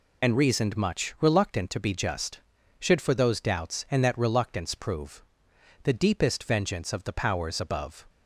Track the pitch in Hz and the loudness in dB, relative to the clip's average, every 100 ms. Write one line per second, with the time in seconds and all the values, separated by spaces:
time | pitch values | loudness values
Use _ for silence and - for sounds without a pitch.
0 | _ _ 127 113 151 - 104 101 95 - | _ _ 2 4 4 2 0 0 -2 -4
1 | - - 156 165 202 - 90 - 104 90 | -8 0 4 4 2 -2 -4 -4 -4 -2
2 | 92 69 - - _ _ _ _ - 175 | -4 -4 -8 -10 _ _ _ _ 2 2
3 | - 127 123 107 - 87 82 - - 135 | 2 2 2 2 -2 -2 -4 -10 -2 2
4 | 127 117 117 120 113 90 82 - - 80 | 2 2 2 2 0 -6 -6 -6 -6 -6
5 | 71 - _ _ _ _ - _ - 123 | -8 -16 _ _ _ _ -20 _ -2 2
6 | 196 208 135 - - 110 98 90 82 98 | 2 4 0 0 -2 0 0 -6 -6 -6
7 | - - 117 92 82 - 87 78 71 - | -6 -4 -2 -2 -4 -6 -4 -6 -6 -14
8 | - _ | -20 _